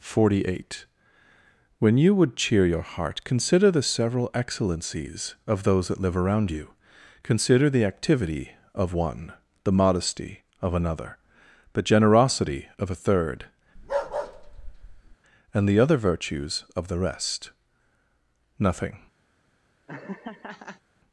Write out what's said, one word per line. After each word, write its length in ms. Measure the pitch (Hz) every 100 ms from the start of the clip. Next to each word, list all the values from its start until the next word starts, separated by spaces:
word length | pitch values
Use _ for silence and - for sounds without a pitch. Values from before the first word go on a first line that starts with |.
Forty 400 | - - 107 98
eight, 460 | - 90 - - - _ _ _ _ _ _ _ _ _
When 200 | 110 120
you 180 | 170
would 200 | 202 151
cheer 300 | - - 107
your 160 | 90 82
heart, 420 | - - 82 -
consider 460 | - 123 - 180 202
the 140 | 165
several 480 | - - 117 123 120
excellencies 1000 | 120 120 - 104 82 - 78 69 82 - -
of 160 | - 101
those 280 | 101 95 90
that 120 | 95
live 160 | 92 90
around 320 | 92 107 101
you. 240 | 78 - _ _ - - _
Consider 480 | - 113 - 127 147
the 160 | 135
activity 680 | 101 - - 143 87 73 62 - _
of 220 | - 90
one, 360 | 87 82 58 - - _ _
the 80 | -
modesty 680 | 95 95 90 - - - 98 _ _
of 140 | 95
another, 440 | 87 85 80 58 - _ _ _ _ _
the 100 | 110
generosity 840 | 92 107 107 113 131 - 85 69 - -
of 100 | 92
a 60 |
third, 500 | 87 - 95 80 62 - _ _ - - 571 - - - - - - - - - - - - _ _ _
and 140 | 107 101
the 120 | 101
other 180 | 135 151
virtues 680 | 104 82 - 76 73 - - -
of 100 | 87
the 100 | 87
rest. 540 | 90 - - - - _ _ _ _ _ _ _ _ _ _ _
Nothing. 440 | 101 87 95 - _ _ _ _ _ _ _ _ - 135 - 196 233 202 208 214 - 196 _ _ _